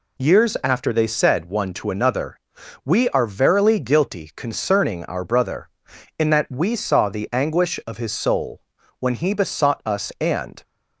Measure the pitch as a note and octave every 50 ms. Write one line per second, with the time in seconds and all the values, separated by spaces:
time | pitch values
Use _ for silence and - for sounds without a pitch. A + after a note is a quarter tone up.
0 | _ _ _ _ C3 D3 F3+ G#3 A#3 A3+ - - - C3+ C3 B2 - C3 A2 A2+
1 | A2+ G#2+ - - - E3 A#2 F2 D#2+ E2+ F#2 G#2 G2+ F#2+ F#2 - - G#2 F#2 G2
2 | A#2 B2+ G#2+ F#2+ D2+ C2+ - _ _ _ _ - - - - - _ B2+ E3 A3+
3 | B3+ A#3+ - C3+ A#2+ G#2+ G2 G2 C3 D3+ F#3 G3+ G3+ G#3+ A3+ G3 C3 A2+ C#3+ D#3
4 | C#3+ - - F2+ D2+ D2+ _ - - A#2 G#2+ - - - F#3+ G3+ F3+ A#2+ F#2+ F2
5 | - - F2+ F#2 F#2 - A#2 B2 A#2 F#2+ D#2+ - - _ _ _ _ _ - -
6 | - _ _ - D#3 D3+ D#3 D3+ - _ B2 B2 E3 G#3+ A#3 - - - D3+ C3
7 | G#2+ G2+ G2 G#2+ G#2 - - B2 C#3 D#3 D3+ E3+ F3+ F3 - - - - G#2+ G#2+
8 | A#2 G#2+ - - - C3 A2 F2+ D2+ B1 A#1 - _ _ _ _ _ _ _ _
9 | B2+ B2+ B2 G#2 E3 F#3 G#3 F#3+ F#3 - - - D3+ C#3+ C#3+ - _ A#2 G#2 G2
10 | - - - _ D3+ E3+ C#3+ F2 C2 A#1 G1+ - - _ _ _ _ _ _ _